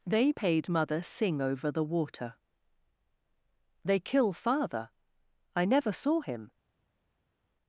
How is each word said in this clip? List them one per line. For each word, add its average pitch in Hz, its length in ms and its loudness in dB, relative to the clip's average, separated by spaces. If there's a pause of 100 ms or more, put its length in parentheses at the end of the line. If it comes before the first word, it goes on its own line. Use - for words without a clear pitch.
They 233 280 2
paid 170 400 0
mother 160 340 0
sing 165 380 -2
over 135 300 0
the 156 120 -2
water. 151 520 -4 (1500)
They 196 160 2
kill 240 340 2
father. 190 580 -2 (640)
I 180 100 2
never 226 280 2
saw 311 280 0
him." 117 320 -8 (1200)